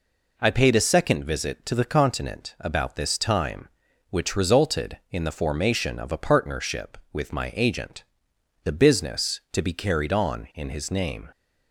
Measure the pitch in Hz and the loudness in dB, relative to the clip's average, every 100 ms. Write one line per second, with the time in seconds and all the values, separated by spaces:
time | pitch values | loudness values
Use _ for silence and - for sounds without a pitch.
0 | _ _ _ _ 127 - 131 113 - 180 | _ _ _ _ 2 6 6 6 6 4
1 | - 82 69 78 73 - - 120 123 156 | 4 -2 0 -4 -4 -8 -4 -2 2 4
2 | 135 - 65 - - _ - 78 64 - | 2 0 -8 -10 -16 _ -2 -2 -2 -4
3 | 73 - - 101 69 50 - _ _ _ | -4 -2 0 0 0 -6 -16 _ _ _
4 | _ 92 - 101 90 123 156 - 58 - | _ -4 -2 -2 4 4 4 -2 -6 -12
5 | _ 92 80 - 80 73 107 113 76 58 | _ -4 -4 -2 -2 0 0 0 -4 -6
6 | 60 - - 147 - 67 - - - - | -6 -6 2 2 2 -8 -6 -8 -10 -18
7 | _ 78 69 71 64 - 120 - - - | _ -8 -6 -6 -6 0 -2 -2 -10 -14
8 | _ _ _ _ _ _ - 78 139 110 | _ _ _ _ _ _ -6 4 6 6
9 | 73 - - - _ - 85 82 104 80 | -2 -6 -6 -6 _ -4 -4 -4 -2 0
10 | 76 98 90 57 57 - 69 73 - 95 | 0 0 0 -4 -10 -10 -8 -8 -4 -4
11 | 87 55 - _ _ _ _ | -4 -6 -14 _ _ _ _